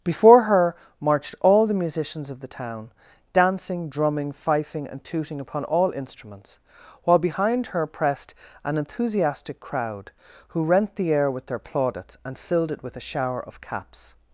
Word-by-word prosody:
Before 220 +8 +9
her 180 -5 +3 0.2
marched 150 -1 0
all 205 +4 +7
the 210 -2 0
musicians 155 -3 -3
of 130 - -12
the 130 - -12
town, 115 -3 -10 0.4
dancing, 185 -2 +2
drumming, 150 0 -1
fifing, 150 0 -3
and 135 0 -13
tooting 155 -3 -6
upon 145 +2 -6
all 180 +4 +2
instruments, 105 -7 -11 0.5
while 175 0 +6
behind 200 +8 -1
her 165 -4 -2
pressed 150 -3 -2 0.3
an 145 +1 -2
enthusiastic 150 - -2
crowd, 105 -4 -7 0.4
who 165 -1 -2
rent 195 +5 +2
the 180 -6 -1
air 145 -2 +3
with 130 0 -8
their 120 -3 -5
plaudits 130 - -4
and 135 0 -10
filled 165 -3 -1
it 145 - -8
with 125 0 -11
a 125 - -7
shower 130 -4 -2
of - - -18
caps. - - -9
150 Hz, 165 wpm, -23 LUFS, 135-180 Hz, 0.5 s, Before